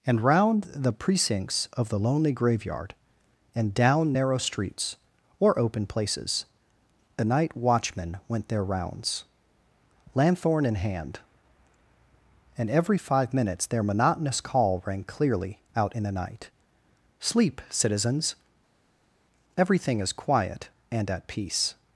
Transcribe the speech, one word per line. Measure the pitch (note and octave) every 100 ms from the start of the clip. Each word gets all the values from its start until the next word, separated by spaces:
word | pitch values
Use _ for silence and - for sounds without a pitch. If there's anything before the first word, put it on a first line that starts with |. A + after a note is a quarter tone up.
And | - A#2
round | A#2+ E3 G#3+ A3 -
the | D3 C3
precincts | A2 - F#3+ - G2+ - - -
of | - A2+
the | G#2
lonely | A2 D3 D3+
graveyard, | B2 A#2+ A2+ - - F#2 - _ _ _ _ _
and | A#2 A2
down | G2+ B2 D3 D#3+
narrow | C3 C3+ C3
streets | - - G2 - - - _ _ _ _
or | G#3 F3
open | A#2 A2 G2
places, | A2+ G#2 - A#1+ - - _ _ _ _ _ _ -
the | G#2+
night | C3+ E3 C3
watchmen | A#2+ A#2 - - E2+ F#2 -
went | A2+ -
their | A2
rounds, | F#2+ F#2 F2 - - - - _ _ _ _ _ _ _ -
lanthorn | C3 D#3 F3+ E3 D#3
in | C3+ G#2
hand, | G#2 F#2 D2 - _ _ _ _ _ _ _ _ _ _ _ _ _ -
and | A2
every | D3 F3 G3
five | - C3+ B2+
minutes | C3 G#2+ F2 -
their | A#2
monotonous | G#2 G2+ C3+ - D3 A#2+
call | - C3 G#2 F#2 G2+
rang | G2
clearly | - - D3 G2+ F#2 - _ A#2
out | G#2
in | A#2
the | G2+
night: | F#2+ F2+ A2 - _ _ _ _ _ _ _
"Sleep, | - A#3 G#3 - -
citizens! | - A2 G#2 A#2+ C#3+ D#3 - _ _ _ _ _ _ _ _ _ _ _ -
everything | F#3 F#3 - A2+
is | F#2+
quiet | - - C3 F#2 - - _ _
and | A2+ G2
at | F2 -
peace!" | - F#2+ - - - _